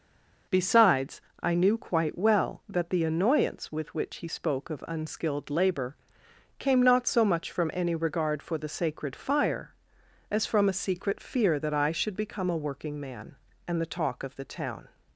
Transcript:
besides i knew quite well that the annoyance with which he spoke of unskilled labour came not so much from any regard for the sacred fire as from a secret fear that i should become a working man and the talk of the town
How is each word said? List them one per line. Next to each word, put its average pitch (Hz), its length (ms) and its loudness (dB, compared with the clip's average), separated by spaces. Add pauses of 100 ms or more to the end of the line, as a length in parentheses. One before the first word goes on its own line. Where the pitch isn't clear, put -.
(500)
besides 180 680 4 (220)
i 170 120 2
knew 190 220 4
quite 165 400 -2
well 165 520 2
that 175 220 -2
the 170 140 2
annoyance 175 680 0
with 156 240 -6
which - 220 -4
he 165 120 -10
spoke 143 420 -4
of 147 180 -6
unskilled 156 640 -4
labour 156 460 0 (640)
came 262 220 2
not 247 260 4
so 233 180 2
much 175 260 0
from 165 220 0
any 175 220 0
regard 156 460 0
for - 160 -4
the 151 120 -6
sacred 151 460 -4
fire 233 580 -2 (580)
as 220 140 0
from 202 240 2
a 185 40 0
secret - 480 -4
fear 185 380 2
that 151 140 -2
i 147 180 2
should 185 240 -4
become 208 340 -4
a 170 80 0
working 147 420 -6
man 131 360 -10 (320)
and 175 140 0
the 165 40 0
talk 160 380 -2
of 135 140 -8
the 135 80 -8
town 113 420 -6 (280)